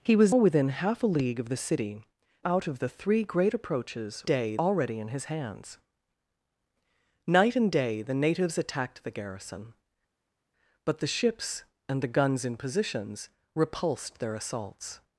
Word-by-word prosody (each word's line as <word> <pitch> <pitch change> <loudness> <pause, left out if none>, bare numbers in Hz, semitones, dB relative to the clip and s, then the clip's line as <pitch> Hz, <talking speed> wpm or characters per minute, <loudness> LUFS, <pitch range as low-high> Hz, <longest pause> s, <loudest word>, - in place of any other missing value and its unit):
He 230 - +6
was 215 +2 +8
within 165 - +6
half 195 - -1
a - - +5
league 130 - +1
of 125 0 -5
the 130 - -1
city, 110 -7 -3 0.4
out 180 +1 +1
of 135 -6 -5
the 125 - -1
three 210 - +1
great 195 +3 +2
approaches 115 - -5
day 110 -5 +1
already 165 - +1
in 110 - -8
his 135 +1 -6
hands. 150 - -8 1.5
Night 190 +9 +6
and 215 -6 +4
day 115 -8 +1
the 130 +4 -4
natives 165 +5 +2
attacked 130 -6 -3
the - - -7
garrison; 100 +1 -11 1.1
but 155 0 -1
the 150 -2 -1
ships, 230 +3 0 0.2
and 135 0 -1
the 140 -4 -3
guns 135 -2 +3
in 120 -2 -3
positions, 115 - -4 0.2
repulsed 160 +2 -2
their 115 -3 -3
assaults. 110 -1 -7
140 Hz, 155 wpm, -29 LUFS, 115-180 Hz, 1.5 s, was